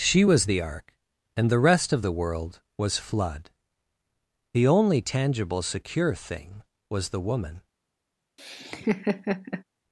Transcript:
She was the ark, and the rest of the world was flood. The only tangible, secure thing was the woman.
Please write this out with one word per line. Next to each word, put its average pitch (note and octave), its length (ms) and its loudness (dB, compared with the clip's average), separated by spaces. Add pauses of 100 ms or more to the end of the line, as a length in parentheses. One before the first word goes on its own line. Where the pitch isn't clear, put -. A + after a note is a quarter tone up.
She F#3+ 220 4
was F3 220 6
the F#2+ 160 0
ark, D#2+ 320 -10 (420)
and A2+ 160 2
the A#2+ 80 4
rest E3 320 4
of A#2+ 120 0
the F#2+ 100 0
world E2 480 -4 (180)
was G#2 220 0
flood. E2+ 500 -4 (1040)
The A#2+ 140 4
only F3+ 340 4
tangible, A2+ 640 -2
secure D3+ 500 -2
thing F2 480 -12 (260)
was G2 200 -4
the G2 120 -4
woman. F2+ 420 -4 (2250)